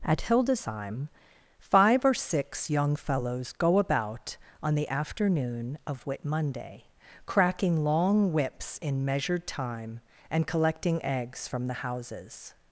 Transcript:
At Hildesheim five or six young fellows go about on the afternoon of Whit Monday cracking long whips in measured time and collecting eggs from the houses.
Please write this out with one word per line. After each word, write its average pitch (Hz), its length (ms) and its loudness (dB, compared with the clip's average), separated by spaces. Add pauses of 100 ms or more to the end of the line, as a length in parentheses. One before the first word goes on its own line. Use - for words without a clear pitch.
At 151 180 2
Hildesheim 139 880 0 (480)
five 214 460 6
or 269 100 4
six - 580 -4
young 147 260 2
fellows 127 560 -2
go 170 260 2
about 117 600 -2 (240)
on 151 120 2
the 151 140 0
afternoon 135 1000 -2
of 135 200 -6
Whit 135 180 -6
Monday 127 640 -4 (400)
cracking 175 580 2
long 180 480 4
whips - 500 -2
in 135 240 0
measured 143 400 -2
time 117 540 -6 (300)
and 160 180 2
collecting 165 580 0
eggs 123 400 -4
from 127 220 -4
the 127 60 -4
houses. 120 800 -8 (180)